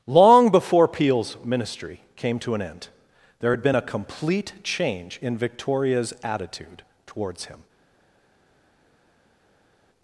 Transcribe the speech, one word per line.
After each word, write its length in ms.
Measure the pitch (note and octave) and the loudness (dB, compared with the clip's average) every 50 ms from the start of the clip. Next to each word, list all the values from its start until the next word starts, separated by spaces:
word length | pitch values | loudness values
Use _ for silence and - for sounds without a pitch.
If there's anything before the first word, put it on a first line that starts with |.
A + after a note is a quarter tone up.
| _ | _
Long 420 | - C3 E3 F#3+ A3 A#3 B3 B3 A3 | 4 6 8 8 10 10 8 8 6
before 380 | F3+ F3+ - - F#3 E3+ E3 | 4 2 2 4 4 4 4
Peel's 500 | D#3+ - - D3+ C#3 B2+ A#2+ G#2 - - - - | 4 2 0 2 2 2 0 -2 -4 -10 -12 -6
ministry 600 | A#2+ B2 B2 A2+ - - - F#2 D#2 E2+ - _ _ _ | -4 -4 -4 -4 -6 -10 -12 -14 -14 -16 -18 _ _ _
came 240 | - - B2 A#2 A#2 | -6 -4 -4 -4 -4
to 160 | - B2 A2+ | -4 -6 -4
an 60 | G#2 | -4
end, 260 | F#2+ D#2+ F2 F2+ - - _ _ _ _ _ _ _ _ _ _ | -6 -10 -12 -18 -20 -20 _ _ _ _ _ _ _ _ _ _
there 120 | A2+ A#2+ | -2 -2
had 120 | B2 B2 | -2 0
been 140 | A2 C#3 C3 | 0 0 0
a 60 | A#2+ | 0
complete 720 | - - - A2 G2 - - - D#3 D#3 F#3 G3+ G3+ - - - - | -2 -2 -8 -8 -8 -10 -12 -6 -2 -2 -2 -2 -4 -8 -16 -12 -10
change 560 | - - - F3+ C#3 G2+ F2+ F2 F2+ - - | -8 -4 -4 -4 -4 -4 -6 -10 -14 -14 -8
in 160 | - B2 A#2+ | -6 -6 -4
Victoria's 760 | A2 B2 A2+ - - - - C3+ C3+ C#3 C3 B2+ B2 A#2 A2+ - - - | -4 -4 -6 -6 -8 -4 -4 -2 0 0 0 0 0 -2 -4 -10 -10 -8
attitude 600 | A#2 G#2+ G#2+ F#2 E2+ - - D#2+ D#2 - - - _ _ _ _ | -8 -6 -6 -8 -12 -12 -16 -16 -18 -20 -20 -20 _ _ _ _
towards 400 | - - G#2+ G#2 F#2 F2+ - - | -16 -10 -8 -8 -8 -8 -12 -16
him. 180 | - - - - _ _ _ _ _ _ _ _ _ _ _ _ _ _ _ _ _ _ _ _ _ _ _ _ _ _ _ _ _ _ _ _ _ _ _ _ _ _ _ _ _ _ _ _ _ _ _ | -18 -18 -20 -20 _ _ _ _ _ _ _ _ _ _ _ _ _ _ _ _ _ _ _ _ _ _ _ _ _ _ _ _ _ _ _ _ _ _ _ _ _ _ _ _ _ _ _ _ _ _ _